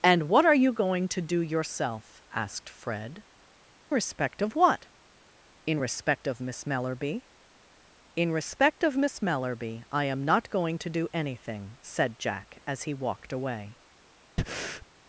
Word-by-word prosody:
"And 175 -4 +7
what 270 - +8
are 310 -2 +10
you 260 -2 +6
going 185 -4 +1
to 185 - -1
do 170 +1 +1
yourself?" 160 -8 -3
asked - - -4
Fred. 120 - -8 0.7
"Respect 260 -7 0
of 210 +1 0
what?" 360 +3 +6 0.8
"In 155 -1 +2
respect 140 +2 0
of 130 -3 -2
Miss 125 -1 -6
Mellerby?" 140 - -3 0.9
"In 170 0 +2
respect 270 - +3
of 310 -5 +4
Miss 280 +1 +1
Mellerby 125 - -2
I 145 0 +2
am 135 0 -1
not 160 +10 +4
going 165 -5 0
to 175 - -5
do 165 0 -1
anything," 115 -8 -5
said 115 -3 -1
Jack 100 0 -5
as 140 -2 -4
he 150 - -3
walked 135 0 -5
away. 120 -4 -5
155 Hz, 145 wpm, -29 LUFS, 125-185 Hz, 0.9 s, are